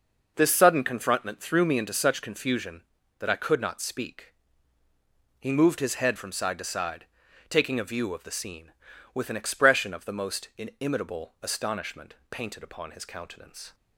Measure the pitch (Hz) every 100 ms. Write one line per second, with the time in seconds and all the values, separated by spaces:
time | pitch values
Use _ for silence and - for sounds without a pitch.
0 | _ _ _ - 151 - 180 160 127 120
1 | - 123 104 - - 165 175 127 104 -
2 | 139 - - 101 131 120 90 85 _ _
3 | _ _ 104 101 - 151 104 - - -
4 | 104 - - _ _ _ _ _ _ _
5 | _ _ _ _ 131 135 165 - 127 -
6 | 127 107 98 - 95 90 92 98 87 80
7 | - _ _ - _ 165 139 131 98 117
8 | 113 85 - - 104 82 80 _ - -
9 | - 127 120 110 - - 135 131 104 85
10 | - 101 98 - - - 110 _ 139 131
11 | 90 85 80 _ - - 113 104 - -
12 | 73 - _ - 110 - - - 80 -
13 | - 90 87 - - - - _ _